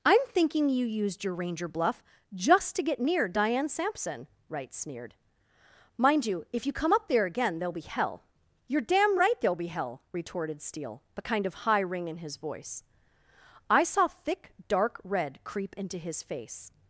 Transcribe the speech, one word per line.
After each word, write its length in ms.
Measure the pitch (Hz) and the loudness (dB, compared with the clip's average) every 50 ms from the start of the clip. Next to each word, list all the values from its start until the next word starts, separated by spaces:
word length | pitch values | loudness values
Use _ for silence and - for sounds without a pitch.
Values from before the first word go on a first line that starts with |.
| _ | _
"I'm 160 | 285 370 494 554 | 8 6 6 6
thinking 420 | - - 370 339 294 - 311 294 277 | 4 2 2 2 4 4 2 2 4
you 160 | 262 247 247 | 4 2 0
used 380 | 233 220 214 208 202 175 - - | 0 0 0 0 0 -2 -2 -4
your 120 | 190 180 | -4 -2
Ranger 320 | 170 180 175 170 160 175 | -2 -4 -4 -4 -4 -6
bluff 360 | 165 - 165 165 202 - - _ _ _ _ _ _ 208 | -4 -2 0 0 0 0 -2 _ _ _ _ _ _ -10
just 420 | 180 185 247 349 392 - - - | -2 6 6 6 6 6 -2 -4
to 80 | - 285 | -2 0
get 160 | 285 302 - | 0 0 0
near 280 | 240 285 359 349 233 | 0 0 2 2 0
Diane 420 | 185 175 208 208 220 240 262 285 302 | 0 0 0 2 2 2 0 -2 -2
Sampson," 580 | - - 330 415 427 - - 175 147 120 143 _ _ _ _ _ | -4 -4 -4 -4 -4 -4 -6 -6 -6 -6 -10 _ _ _ _ _
Wright 240 | 156 147 131 - - | -6 -6 -6 -8 -10
sneered. 420 | - - 156 135 120 123 110 - _ _ _ _ _ _ _ _ _ _ - - - - _ _ | -12 -10 -8 -8 -10 -10 -12 -14 _ _ _ _ _ _ _ _ _ _ -20 -20 -20 -20 _ _
"Mind 280 | - 247 277 302 302 226 | 4 4 4 4 4 2
you, 200 | 220 185 170 - _ | 0 -2 -4 -4 _
if 140 | - 240 - | -6 -4 -4
you 80 | 277 - | -4 -4
come 180 | - 294 320 | 0 2 2
up 160 | 381 440 - | 2 2 2
there 180 | - 285 226 202 | 2 2 2 2
again 340 | 180 165 240 254 208 165 165 | 2 0 0 0 0 0 -2
there'll 120 | 175 175 | -4 -4
be 100 | 170 170 | -4 -6
hell!" 420 | 156 - - 247 196 110 - - _ _ _ _ _ _ _ _ _ _ | -10 -6 -2 -2 -2 -2 -2 -10 _ _ _ _ _ _ _ _ _ _
"You're 140 | 247 302 | -2 -2
damn 360 | 226 - 370 392 415 427 392 359 | 0 2 4 4 4 4 4 4
right 160 | 349 415 480 - | 2 2 2 2
there'll 160 | - 202 175 | 2 0 0
be 120 | 160 170 170 | 0 -4 -6
hell!" 340 | 160 170 139 123 120 - _ _ | -4 -4 -4 -4 -6 -12 _ _
retorted 500 | - 175 170 - - 185 160 156 151 147 | -8 -8 -8 -6 -6 -6 -4 -4 -6 -8
Steele, 400 | - - - 156 143 117 107 127 _ _ _ | -10 -12 -10 -8 -8 -8 -10 -12 _ _ _
the 60 | - | -12
kind 240 | - - 233 208 196 | -4 -2 -2 0 0
of 80 | 190 - | -2 -4
high 260 | - - 226 214 202 | -2 0 2 2 2
ring 280 | 196 175 185 175 175 170 | 2 0 -4 -6 -6 -6
in 100 | 156 165 | -8 -8
his 180 | 170 151 143 | -10 -10 -10
voice. 480 | - - 151 120 - - - - - _ _ _ _ _ _ _ _ _ _ _ - - - - - _ _ | -8 -8 -8 -8 -8 -10 -14 -14 -16 _ _ _ _ _ _ _ _ _ _ _ -20 -20 -20 -20 -20 _ _
I 140 | 214 247 339 | 2 2 2
saw 240 | - - 403 370 - | 2 2 2 2 2
thick, 440 | - _ _ - 370 _ - - _ - - _ | 0 _ _ -6 -6 _ -8 -20 _ -20 -6 _
dark 340 | 208 185 208 240 - - | 0 0 0 0 -2 -10
red 380 | - 180 202 185 156 143 143 - _ | -8 -4 -2 -2 -2 -2 -6 -12 _
creep 300 | - - 208 196 190 - - | -8 -6 -6 -6 -6 -8 -10
into 200 | 196 180 - 175 | -8 -8 -8 -8
his 240 | 156 175 156 - | -8 -8 -8 -8
face. 500 | - _ 170 135 110 - - - - - _ _ _ | -8 _ -8 -8 -8 -12 -16 -18 -18 -20 _ _ _